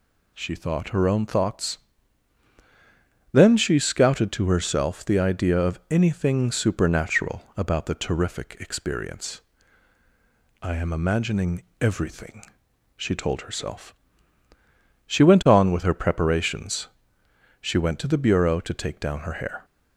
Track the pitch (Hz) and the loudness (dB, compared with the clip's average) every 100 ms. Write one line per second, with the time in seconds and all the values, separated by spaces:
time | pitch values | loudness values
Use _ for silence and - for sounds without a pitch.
0 | _ _ _ - - 82 85 78 - 98 | _ _ _ -14 -10 -6 -4 -6 -4 0
1 | 92 107 107 107 95 - - - _ _ | 2 2 0 -2 -2 -4 -10 -10 _ _
2 | _ _ _ _ _ _ _ _ _ _ | _ _ _ _ _ _ _ _ _ _
3 | _ _ _ 127 202 233 - 151 - - | _ _ _ 6 8 6 4 2 0 2
4 | 127 135 107 - 92 90 - 76 71 - | 2 2 -2 0 0 2 0 -2 -2 -4
5 | - 98 92 92 92 87 90 - _ 165 | -2 0 2 0 2 2 0 -2 _ 2
6 | 180 151 143 135 123 - 113 - 87 82 | 2 2 -2 0 -2 0 -2 2 2 2
7 | 78 - - - - - 87 82 - 80 | 0 -4 -4 -10 -12 -8 -2 -2 -4 -8
8 | - 82 87 - - - - - - 64 | -4 -2 -2 -4 -14 -16 -12 -8 -6 -6
9 | 50 50 - - _ _ _ _ _ _ | -8 -12 -14 -14 _ _ _ _ _ _
10 | _ _ _ _ _ _ 92 85 85 80 | _ _ _ _ _ _ -6 -4 -2 -2
11 | 87 110 110 101 90 87 _ _ 113 92 | 0 0 -2 -2 -2 -4 _ _ -2 -2
12 | 80 - - - - _ _ _ _ _ | -6 -8 -18 -20 -20 _ _ _ _ _
13 | - 92 - 65 - - 53 - - _ | -8 -4 -4 -4 -8 -10 -10 -14 -20 _
14 | _ _ _ _ _ _ _ _ _ _ | _ _ _ _ _ _ _ _ _ _
15 | _ - 147 190 151 104 95 87 90 82 | _ 4 6 8 6 6 4 0 -2 0
16 | - - 82 82 - - - - - _ | -2 0 0 0 -2 -8 -10 -10 -10 _
17 | _ _ _ _ _ _ - 90 82 76 | _ _ _ _ _ _ -4 -2 0 -4
18 | 135 151 123 92 85 82 - - 80 - | -4 0 2 4 2 0 -4 -8 -8 -6
19 | 73 73 82 - - - _ _ _ | -8 -6 -8 -8 -10 -12 _ _ _